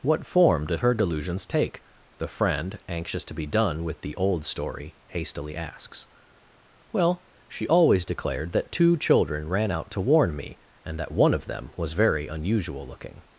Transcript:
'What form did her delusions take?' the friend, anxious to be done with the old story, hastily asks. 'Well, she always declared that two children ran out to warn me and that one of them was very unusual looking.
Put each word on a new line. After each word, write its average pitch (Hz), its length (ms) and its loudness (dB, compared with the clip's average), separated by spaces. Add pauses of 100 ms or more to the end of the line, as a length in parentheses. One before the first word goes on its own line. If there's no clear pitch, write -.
'What 156 240 2
form 98 400 4
did 82 140 0
her 123 140 4
delusions 87 520 0
take?' - 380 -2 (340)
the 80 100 -4
friend, 85 600 -2
anxious 85 380 -6
to - 80 -8
be 78 120 -4
done 82 380 0
with 80 180 -4
the 73 140 -6
old 90 300 0
story, 73 500 -6 (120)
hastily 76 480 -6
asks. - 520 -8 (840)
'Well, 180 320 0 (240)
she - 200 -6
always 135 380 6
declared 73 480 -4
that - 180 -2
two 170 260 4
children 76 500 2
ran 101 240 0
out 82 220 -4
to 101 80 -4
warn 110 360 4
me 67 220 -8 (280)
and 82 140 -6
that 78 120 -6
one 120 220 4
of 76 120 -2
them 57 300 -8
was 80 180 -4
very 85 340 2
unusual 80 580 -2
looking. - 360 -14 (160)